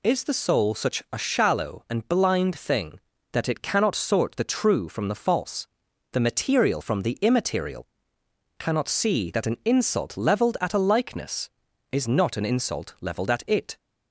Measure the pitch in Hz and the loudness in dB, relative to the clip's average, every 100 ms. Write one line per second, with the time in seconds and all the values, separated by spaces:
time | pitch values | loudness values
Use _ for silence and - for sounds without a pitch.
0 | 208 262 - - - 139 107 110 131 - | 2 0 -2 -2 2 2 2 0 -4 -4
1 | - 110 - - 208 120 73 82 _ 117 | -8 -8 -4 2 2 2 -2 -10 _ -4
2 | - 180 190 185 185 180 - 123 78 - | 0 2 4 4 0 -2 -2 -2 -2 -12
3 | _ _ _ 120 117 - - 202 208 - | _ _ _ -2 -2 -4 0 2 2 0
4 | - 175 - - 113 - 214 160 85 - | 0 2 2 -2 -4 0 2 2 0 -4
5 | 101 107 - 160 - - - _ _ _ | -4 -2 0 0 -2 -12 -14 _ _ _
6 | _ 127 120 - - 262 156 78 - 101 | _ 0 0 0 2 4 4 0 -2 -2
7 | 104 - 220 254 - 95 73 62 - _ | -2 0 2 2 2 -4 -4 -8 -16 _
8 | _ _ _ _ _ _ - 160 - - | _ _ _ _ _ _ -2 -2 -2 -2
9 | 226 151 87 113 113 - 220 254 226 - | 0 0 0 -2 -2 -2 2 2 2 -2
10 | - - 120 196 240 220 180 208 190 226 | -4 -2 2 2 2 0 -2 0 2 2
11 | - - - - - _ _ _ _ 139 | 0 -10 -8 -10 -10 _ _ _ _ -4
12 | 120 135 170 - 104 123 - 76 - - | 0 2 2 0 -2 -2 -2 -6 -8 -8
13 | 90 85 98 120 - 208 - - _ _ | -6 -4 0 -2 0 -2 -2 -18 _ _
14 | _ | _